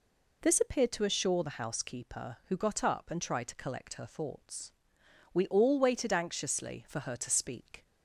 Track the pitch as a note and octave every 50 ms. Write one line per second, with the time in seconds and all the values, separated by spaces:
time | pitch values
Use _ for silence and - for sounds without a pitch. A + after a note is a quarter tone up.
0 | _ _ _ _ _ _ _ _ - E4 E4 - - - - D4+ B3+ A#3 - -
1 | G#3 G3+ - - - F#3+ F3+ F3 E3+ - - - A#2 A2+ - - - - - B2
2 | A#2 _ - A#2 B2 A#2+ B2 - _ _ F#3+ F3 - C3+ - - - G3+ C#3 -
3 | - - D#3 E3+ - - D#3+ B2 A#2+ - - - - C#3+ B2+ - - - - -
4 | B2 - - - D#3+ C3 - - _ _ - - - - _ _ _ _ _ _
5 | _ _ - - - _ _ F3 G3 - F#3+ G3 A3+ C4 C#4+ C#4 C4 B3+ B3 -
6 | - A3 G3+ E3+ E3+ E3+ - - - C3+ - - B2 B2 B2 A#2 - - - D3+
7 | - C#3 B2 A#2 - - - - - - B2 - - _ - - _ _ _ _